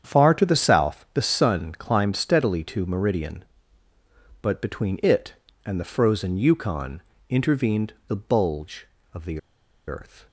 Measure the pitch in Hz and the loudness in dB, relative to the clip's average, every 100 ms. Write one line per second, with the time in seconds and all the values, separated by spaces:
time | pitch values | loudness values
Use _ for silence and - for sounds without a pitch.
0 | - 143 147 160 185 165 - 92 73 - | 2 4 4 4 2 2 4 4 2 -6
1 | _ - - - 131 90 80 87 - 110 | _ -4 -2 2 2 2 -4 -12 -2 0
2 | 101 98 - 165 123 87 87 - 90 90 | 0 -2 0 2 2 -2 -4 -6 -4 -2
3 | 104 90 76 - - _ _ _ _ _ | -2 -2 -6 -10 -18 _ _ _ _ _
4 | _ _ _ - 107 95 107 - 101 95 | _ _ _ -4 -4 -2 -6 -4 -2 2
5 | 190 120 - - _ _ - 92 82 - | 2 2 0 -20 _ _ -8 -6 -4 2
6 | 113 104 95 92 135 160 107 78 67 73 | 2 2 -2 0 2 2 -2 -6 -8 -12
7 | _ _ _ 127 143 143 113 107 110 - | _ _ _ -2 0 0 0 0 -2 -8
8 | _ 101 - 117 90 73 76 - - _ | _ -8 0 2 2 -2 -10 -16 -20 _
9 | _ 90 85 78 _ _ _ _ - 69 | _ -12 -8 -8 _ _ _ _ -12 -12
10 | - - - | -14 -20 -20